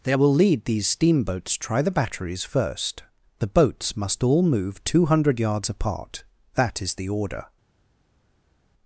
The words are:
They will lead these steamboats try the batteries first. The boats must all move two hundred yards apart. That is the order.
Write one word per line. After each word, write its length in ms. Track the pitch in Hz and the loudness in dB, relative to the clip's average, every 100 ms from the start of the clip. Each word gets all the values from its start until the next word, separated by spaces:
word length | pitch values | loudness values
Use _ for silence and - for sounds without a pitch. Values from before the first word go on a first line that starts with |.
They 120 | 131 | 0
will 180 | 135 143 | 4 4
lead 320 | 139 202 135 | 6 4 2
these 220 | - 110 98 | 0 -2 -2
steamboats 640 | - 165 156 110 92 - | 0 2 2 0 -4 -6
try 280 | - - 113 | -8 -2 -2
the 80 | 165 | 0
batteries 520 | 180 117 - 87 92 | -2 -4 -6 -8 -6
first. 600 | - 135 90 - - - - _ _ _ | -2 -2 -2 -4 -10 -10 -20 _ _ _
The 100 | 113 | 0
boats 480 | 175 131 - - | 4 2 0 -8
must 280 | 107 98 - | -6 -6 -2
all 180 | 123 151 | 2 2
move 420 | 180 117 95 98 | 2 0 -2 -6
two 220 | - 160 | 0 2
hundred 340 | 156 160 147 120 | 4 2 2 0
yards 300 | 110 107 104 | -2 -2 -6
apart. 540 | - 110 85 - - - _ _ | -4 -4 -4 -10 -18 -20 _ _
That 260 | - 120 - | -2 -2 -2
is 140 | 92 | -8
the 140 | - 95 | -8 -6
order. 420 | 104 101 57 - _ _ _ _ _ _ _ _ _ _ _ _ _ | -4 -4 -8 -14 _ _ _ _ _ _ _ _ _ _ _ _ _